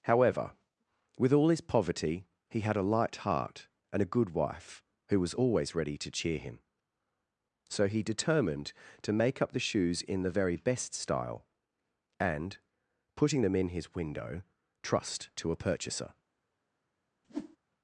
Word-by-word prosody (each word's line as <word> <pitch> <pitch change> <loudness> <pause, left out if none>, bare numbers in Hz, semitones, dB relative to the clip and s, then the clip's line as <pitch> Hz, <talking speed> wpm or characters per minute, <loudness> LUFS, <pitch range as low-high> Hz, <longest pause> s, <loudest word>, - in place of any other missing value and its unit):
However, 120 +2 +4 0.6
with 130 +3 +4
all 145 +2 +7
his 165 -2 +4
poverty, 85 +5 0 0.2
he 115 - -2
had 105 0 +1
a 100 - +2
light 110 +4 +2
heart - - -2 0.3
and 100 - +2
a 100 - -1
good 120 -6 +3
wife, - - -4 0.3
who 100 - +4
was 90 -2 0
always 120 - +2
ready 75 -3 -2
to - - -7
cheer 80 -3 -1
him; - - -12 1.1
so 100 - +2
he 110 +2 0
determined 110 - +1 0.3
to 105 - 0
make 125 +7 +3
up - - -2
the 130 - -2
shoes 85 -8 +2
in 95 -2 -3
the 95 - 0
very 90 -3 +1
best 125 +7 -1
style, - - -3 0.7
and, 80 +6 -1 0.6
putting 150 -3 +3
them 95 0 +3
in 95 -1 +2
his 85 -3 -8
window, 85 +1 -6 0.4
trust - - -2
to 80 - -2
a - - -3
purchaser. - - -3
100 Hz, 150 wpm, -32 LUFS, 85-120 Hz, 1.1 s, all